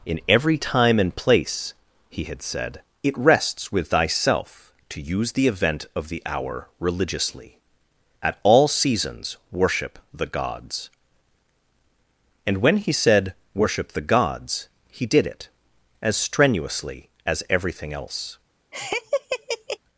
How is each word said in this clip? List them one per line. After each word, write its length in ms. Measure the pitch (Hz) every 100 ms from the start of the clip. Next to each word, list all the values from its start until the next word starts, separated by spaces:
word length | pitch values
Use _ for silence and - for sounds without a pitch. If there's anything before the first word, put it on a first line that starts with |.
"In 160 | - 82 -
every 300 | 110 156 156
time 420 | - 131 120 113
and 160 | 92
place," 600 | - - 110 73 - - - _ _ _
he 140 | -
had 180 | 80 71
said, 400 | - - 60 - _ _
"it 120 | 139
rests 560 | 139 135 127 - - -
with 180 | 98 80
thyself 800 | 82 82 - - 87 - - - _ _
to 140 | 80
use 320 | 71 92 117
the 140 | - 131
event 400 | 95 90 76 -
of 140 | 90 78
the 140 | 82 -
hour 440 | 71 65 64 - _
religiously: 800 | 85 90 87 76 - 64 57 _ _ _ _ _ _ _
at 180 | 80 -
all 280 | 101 120 147
seasons 680 | - 139 107 73 57 - - _
worship 480 | 90 92 - 69 - _
the 140 | 78 76
gods." 600 | 76 65 58 62 - - _ _ _ _ _ _ _ _ _ _ _ _ _ _ _ -
And 140 | 95
when 180 | 123 208
he 160 | 202
said 400 | 151 - 104 95 - _
"Worship 380 | - 104 - -
the 100 | -
gods!" 680 | 73 113 90 62 62 - - _ _
he 160 | - 117
did 200 | 151 85
it, 240 | - - _ _ _ _ _
as 140 | 110 104
strenuously 920 | - - 139 98 69 - 71 65 - _ -
as 180 | 80 -
everything 420 | 92 90 - 76
else. 460 | 71 - - - - _ _ _ - - 466 - 539 _ 508 - 466 - - _